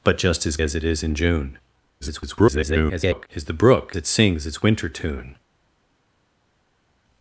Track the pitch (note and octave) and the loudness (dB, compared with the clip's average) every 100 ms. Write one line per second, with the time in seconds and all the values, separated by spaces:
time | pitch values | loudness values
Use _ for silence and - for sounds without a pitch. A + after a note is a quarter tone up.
0 | - F2 F#2 E2+ E2+ D#2 D#2 D#2+ E2 D#2+ | 2 2 0 0 -2 -2 -2 -2 -2 -2
1 | D#2+ D2+ E2+ E2 C#2 C#2 _ _ _ _ | -2 0 0 0 -4 -12 _ _ _ _
2 | - D2 D2 - A2 D2+ D#2 D#2+ D#2+ E2+ | -12 -10 -12 4 4 4 0 0 0 0
3 | F2+ - - F2+ D#2 D#2+ A#2 A2 - E2+ | -2 -2 -8 -12 -8 4 4 4 0 -8
4 | - - G#2+ D#2+ D2+ D2 G#2+ G#2+ E2 - | -2 2 4 2 -6 0 2 2 -2 -6
5 | D#2+ C2+ B1+ - _ _ _ _ _ _ | -6 -6 -12 -20 _ _ _ _ _ _
6 | _ _ _ _ _ _ _ _ _ _ | _ _ _ _ _ _ _ _ _ _
7 | _ _ | _ _